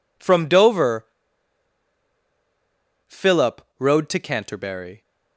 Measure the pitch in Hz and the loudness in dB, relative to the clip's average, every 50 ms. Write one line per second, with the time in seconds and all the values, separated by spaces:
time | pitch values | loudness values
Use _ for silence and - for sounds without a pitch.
0 | _ _ _ _ - - 185 175 165 139 175 185 208 233 220 180 147 123 113 110 | _ _ _ _ 0 2 2 2 2 2 4 4 4 4 4 2 -2 -2 -2 -6
1 | _ _ _ _ _ _ _ _ _ _ _ _ _ _ _ _ _ _ _ _ | _ _ _ _ _ _ _ _ _ _ _ _ _ _ _ _ _ _ _ _
2 | _ _ _ _ _ _ _ _ _ _ _ _ _ _ _ _ _ _ _ _ | _ _ _ _ _ _ _ _ _ _ _ _ _ _ _ _ _ _ _ _
3 | _ _ - - - 190 180 160 131 113 - - _ _ _ _ 127 135 147 156 | _ _ -20 -2 0 0 2 2 0 -2 -2 -8 _ _ _ _ 0 0 0 0
4 | 156 - - 180 - - 143 110 101 - 110 95 101 98 95 92 90 90 98 113 | 0 -4 -8 -8 -6 -6 -8 -8 -6 -10 -12 -10 -10 -10 -10 -10 -12 -14 -16 _
5 | _ _ _ _ _ _ _ | _ _ _ _ _ _ _